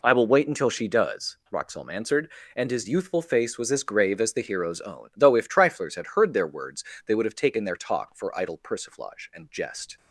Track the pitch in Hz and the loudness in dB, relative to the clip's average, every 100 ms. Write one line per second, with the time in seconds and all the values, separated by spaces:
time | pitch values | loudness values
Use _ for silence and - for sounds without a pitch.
0 | 120 123 110 139 143 147 127 - 110 113 | 4 4 6 4 2 0 -2 -2 0 0
1 | 76 - - - _ 90 - 82 65 90 | 0 -4 -14 -16 _ -8 -8 -10 -10 -10
2 | 113 147 156 - - - 127 123 101 165 | -2 -2 -2 -18 -12 -6 -4 -4 -2 -2
3 | 185 170 165 123 117 - 113 139 - 104 | 0 -4 0 0 0 -4 -2 -2 0 2
4 | 98 98 113 - 110 98 85 85 104 69 | 2 2 0 -2 -4 -4 -4 -6 -10 -14
5 | 55 - 143 120 - - 180 - 82 - | -18 6 6 6 2 4 4 2 -8 -8
6 | 82 - 214 107 82 71 67 71 - - | -4 2 2 2 -2 -4 -12 -12 -14 -14
7 | - 110 110 - 139 113 98 87 - 85 | -2 0 0 0 0 0 -4 -6 -4 -4
8 | - - 98 - 90 80 - 107 - - | -4 -8 -8 -4 -6 -6 -8 -8 -8 -14
9 | 50 - - 85 80 - 82 - - - | -14 -14 -18 -18 -14 -8 -8 -8 -16 -20
10 | _ | _